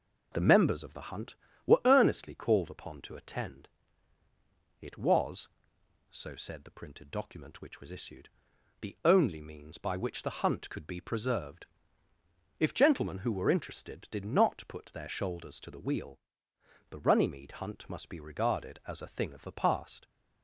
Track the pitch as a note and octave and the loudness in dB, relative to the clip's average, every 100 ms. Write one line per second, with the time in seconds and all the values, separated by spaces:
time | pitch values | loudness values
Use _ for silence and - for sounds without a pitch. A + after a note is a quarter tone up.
0 | _ _ _ - F2+ G3+ D#3 E2 D2 D2 | _ _ _ 0 6 6 6 0 -6 -12
1 | - F#2 A2+ - _ _ - D#3 B3 C4+ | -10 -10 -10 -14 _ _ 4 6 8 8
2 | F#3 - - - - G#2 D#2+ D#2 E2 D2+ | 6 2 -8 -6 2 2 2 -8 -10 -12
3 | - D2+ - B2+ G2+ - - _ _ _ | -12 -12 -8 -6 -6 -10 -20 _ _ _
4 | _ _ _ _ _ _ _ _ D2 - | _ _ _ _ _ _ _ _ -16 -6
5 | B2 E3 C2+ E2 - _ _ _ _ _ | 2 2 2 -8 -12 _ _ _ _ _
6 | _ - - C#2 - D#2 C#2+ - D#2 C#2+ | _ -12 -10 -10 -10 -10 -14 -14 -14 -14
7 | C#2+ G#2 - D2+ C#2 - C#2+ - D2 F2+ | -8 -8 -6 -12 -14 -14 -14 -14 -12 -10
8 | - C2 - _ _ _ _ _ G2+ - | -10 -14 -20 _ _ _ _ _ -12 0
9 | D#3+ F#3+ B2+ D#2 D#2 D2+ D2+ - G2+ F#2 | 4 6 4 -2 -10 -12 -14 -8 -4 -2
10 | A#2 - C3+ - F#3 B2 - - D#2 F2 | -4 -4 -8 -2 -2 -2 -6 -12 6 6
11 | - A2+ A#2 A2 D2 - - _ _ _ | 6 -2 2 0 -2 -12 -20 _ _ _
12 | _ _ _ _ _ _ D#3+ - D4 C#4 | _ _ _ _ _ _ 0 6 6 6
13 | F#2+ F#2 A2+ G2 G2+ F3 - - - C#2+ | 0 0 -2 2 2 2 0 -12 -12 -12
14 | - G#2 G2 D3 A3 - - F2+ - - | -6 -6 -2 2 2 0 -12 -12 -10 -12
15 | D2+ - F#2+ F2 D2+ - - D2 G2+ C3+ | -8 -4 -4 -4 -10 -14 -12 -8 -4 -4
16 | C#2+ C2+ _ _ _ _ _ - _ D#2 | -6 -16 _ _ _ _ _ -20 _ -2
17 | G2 A3 A#2 C#2 C#2+ - F#2 G#2+ - F2 | 4 4 4 -2 -14 -8 -8 -8 -8 -8
18 | - E2 D2+ D2+ A#2 F#2 C2+ D2 - E2+ | -8 -10 -10 -2 0 0 -4 -12 -8 -8
19 | - - G#2+ - - - F3+ G#2 - - | -8 -4 -4 -4 -12 0 0 0 -4 -16
20 | _ _ _ _ | _ _ _ _